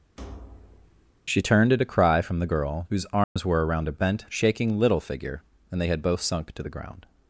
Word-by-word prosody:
She -, -, +2 dB
turned 110 Hz, +4 st, +5 dB
at 130 Hz, -, +3 dB
a 130 Hz, -, -1 dB
cry 85 Hz, -4 st, +4 dB
from 90 Hz, -3 st, -5 dB
the 85 Hz, -, -1 dB
girl, 80 Hz, 0 st, -3 dB
whose 100 Hz, -3 st, -2 dB
arms 100 Hz, -1 st, -1 dB
were 80 Hz, -3 st, +1 dB
around 80 Hz, -1 st, -2 dB
a -, -, -3 dB
bent, 95 Hz, +9 st, -2 dB
shaking, 110 Hz, -1 st, +1 dB
little 105 Hz, -7 st, +3 dB
figure, -, -, -9 dB, 0.3 s
and 90 Hz, -1 st, -3 dB
they 85 Hz, -, -1 dB
had 85 Hz, -3 st, -1 dB
both 90 Hz, +3 st, -1 dB
sunk 85 Hz, -4 st, -3 dB
to -, -, -10 dB
the -, -, -10 dB
ground. -, -, -14 dB
90 Hz, 205 wpm, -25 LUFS, 80-105 Hz, 0.3 s, turned